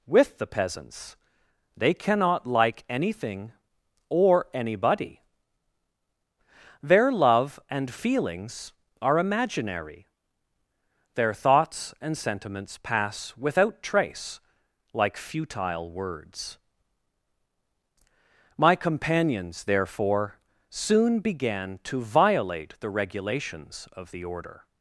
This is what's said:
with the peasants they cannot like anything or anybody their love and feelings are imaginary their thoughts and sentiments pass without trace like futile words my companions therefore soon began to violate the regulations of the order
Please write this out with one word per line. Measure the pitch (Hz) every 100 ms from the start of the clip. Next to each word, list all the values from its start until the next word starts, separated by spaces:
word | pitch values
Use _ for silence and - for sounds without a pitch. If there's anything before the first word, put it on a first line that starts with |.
| -
with | 190 277 _
the | 104
peasants | 110 95 - 62 - - - _ _ _ _ _ -
they | 120
cannot | 165 - 208 180 175 123
like | 120 113 - -
anything | 123 190 214 117 98 107 _ _ _ _ _ _
or | 165 196 175 -
anybody | 131 113 104 113 202 - - _ _ _ _ _ _ _ _ _ _ _ _ _ - - _
their | 147 190 262
love | 240 135 117 143 - _
and | 139 135
feelings | - 233 262 127 85 107 - - _ _ _
are | 123 156
imaginary | 190 208 247 - 110 87 78 78 _ _ _ _ _ _ _ _ _ _ _
their | - 113
thoughts | 104 135 139 160 - - -
and | 147 156
sentiments | 120 101 107 98 98 -
pass | - 113 104 - - -
without | 139 156 214 226
trace | - 202 85 - - - _ _ _ _ _
like | 113 104 -
futile | - 156 156 110 92 85 85
words | 85 95 80 - - - - _ _ _ _ _ _ _ _ _ _ _ _ _ _ _ _ _ _ _ -
my | 156 180
companions | 175 151 - 165 165 110 87 82
therefore | - 98 95 - 101 101 104 - _ _ _
soon | - - 214 233 233
began | 220 160 127 98 95 95
to | - 135
violate | 113 135 196 180 95 85 78 -
the | 110
regulations | 101 98 101 98 131 - 80 - - -
of | - 90
the | 90
order | 87 87 80 80 _ _